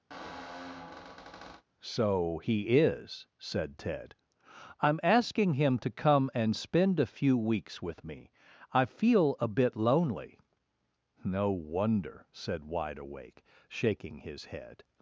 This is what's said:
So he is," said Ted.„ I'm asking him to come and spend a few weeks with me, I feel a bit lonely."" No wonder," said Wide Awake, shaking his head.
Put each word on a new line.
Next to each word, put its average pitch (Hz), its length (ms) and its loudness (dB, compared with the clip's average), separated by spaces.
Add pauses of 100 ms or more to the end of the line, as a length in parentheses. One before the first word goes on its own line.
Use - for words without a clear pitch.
(1800)
So 92 580 0
he 113 380 2
is," 113 500 0 (100)
said 78 400 -6
Ted.„ 67 380 -8 (680)
I'm 151 200 2
asking 202 520 2
him 127 260 2
to 123 100 -4
come 139 440 4
and 110 220 2
spend 180 440 2
a 123 60 4
few 131 320 2
weeks 110 440 -2
with 85 220 -8
me, 69 280 -14 (400)
I 127 140 4
feel 196 540 4
a 123 80 0
bit 120 280 2
lonely."" 110 600 0 (840)
No 98 280 0
wonder," 90 800 -2
said 85 320 -6
Wide 76 340 -4
Awake, 69 460 -14 (240)
shaking 82 520 -4
his 73 260 -12
head. 62 380 -14 (180)